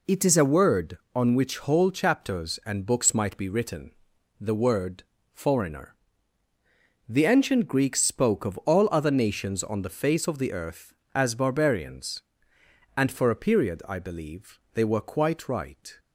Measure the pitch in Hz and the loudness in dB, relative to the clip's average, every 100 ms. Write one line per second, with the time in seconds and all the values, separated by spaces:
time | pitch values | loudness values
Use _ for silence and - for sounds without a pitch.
0 | - 190 190 175 139 160 196 101 82 87 | 0 2 4 4 6 6 4 2 -2 -12
1 | _ 123 120 123 131 - - 156 185 185 | _ 0 2 2 0 -4 0 2 2 2
2 | 185 151 - 92 82 - - 101 95 120 | -2 -2 -4 -6 -6 -10 -6 -6 -2 4
3 | - 107 101 - 95 107 117 82 67 _ | 4 4 0 -2 -4 -4 -4 -10 -14 _
4 | _ _ _ _ 104 107 123 107 92 92 | _ _ _ _ -4 0 2 0 -2 -10
5 | _ _ _ - 147 135 90 71 - _ | _ _ _ -4 0 0 -2 -8 -16 _
6 | _ _ _ _ _ _ _ _ _ _ | _ _ _ _ _ _ _ _ _ _
7 | - 117 156 262 262 262 165 131 139 - | -4 0 4 4 4 0 2 0 0 2
8 | - - 127 98 107 90 - 175 208 160 | -2 2 2 2 -4 -4 2 4 4 2
9 | 147 135 110 - 98 95 - 104 95 - | 2 2 0 -2 -6 -6 -6 -6 -6 -4
10 | 143 160 - 147 131 90 82 - - _ | 0 0 -2 -4 -4 -4 -8 -12 -20 _
11 | _ 135 127 113 135 131 151 104 67 65 | _ -2 -2 0 -2 2 0 0 -4 -12
12 | - - _ _ _ _ _ _ _ - | -12 -12 _ _ _ _ _ _ _ -2
13 | 131 - 123 110 - 220 113 82 - 95 | -2 0 0 0 0 0 0 -6 -8 -10
14 | 92 85 76 87 - - _ - 110 110 | -8 -10 -10 -14 -18 -20 _ -2 0 0
15 | - - 156 160 - 117 69 - - - | -2 -2 -2 -2 -6 -8 -8 -16 -20 -20
16 | _ | _